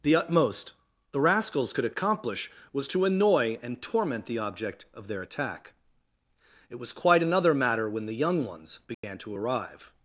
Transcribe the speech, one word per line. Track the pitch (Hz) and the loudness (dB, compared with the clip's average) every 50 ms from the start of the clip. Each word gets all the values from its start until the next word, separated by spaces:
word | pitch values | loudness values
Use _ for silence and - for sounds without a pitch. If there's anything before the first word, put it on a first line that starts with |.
| - | 4
The | 147 160 | 4 4
utmost | 160 - - 170 170 147 110 98 - - - - _ _ _ _ _ _ _ | 4 4 4 4 4 4 4 2 -2 -6 -6 -14 _ _ _ _ _ _ _
the | - 139 | -2 2
rascals | 143 165 190 214 214 - - 147 123 110 | 4 4 4 4 2 0 0 0 -2 0
could | - 135 120 | 0 -2 -2
accomplish | 110 - - 185 208 214 - - 117 98 - - - - - - _ | -2 -2 -2 0 0 0 0 -2 -6 -4 -4 -8 -10 -12 -20 -20 _
was | - 139 135 | -6 -4 -4
to | - - 185 185 | -2 0 2 2
annoy | 190 190 190 202 214 190 147 120 113 113 - | 2 2 4 4 6 6 4 4 0 -2 -4
and | - 120 123 - | -6 -10 -8 -8
torment | - - - 226 208 160 123 110 95 | -8 -4 -2 -2 0 0 -4 -4 -6
the | - 117 | -6 -4
object | 110 107 104 92 95 110 104 92 - - _ | -4 -4 -4 -6 -4 -6 -6 -6 -10 -18 _
of | _ 117 107 | _ -16 -10
their | 98 107 95 | -8 -8 -8
attack. | 92 - - - 143 113 87 - - - _ _ _ _ _ _ _ _ _ _ _ _ _ _ _ _ _ _ _ _ | -8 -8 -6 -6 -6 -6 -8 -12 -16 -20 _ _ _ _ _ _ _ _ _ _ _ _ _ _ _ _ _ _ _ _
It | - 127 | -14 -10
was | 123 - | -8 -8
quite | - - - 175 175 170 | -10 0 4 6 6 6
another | 170 165 170 190 170 170 151 | 6 4 2 4 4 4 4
matter | 135 131 120 113 110 110 107 | 4 2 2 2 0 -2 -2
when | 107 113 107 | -4 -4 -6
the | 107 110 | -6 -2
young | 113 147 170 180 165 127 | -2 0 0 2 0 -2
ones | 101 87 80 80 - - - _ | -4 -8 -12 -14 -14 -16 -16 _
began | - 117 _ - 101 98 87 | -14 -12 _ -10 -12 -10 -10
to | - 110 104 | -10 -10 -8
arrive. | 98 104 120 127 117 92 80 73 - - - _ _ | -4 -2 -2 -2 -2 -4 -6 -14 -20 -20 -20 _ _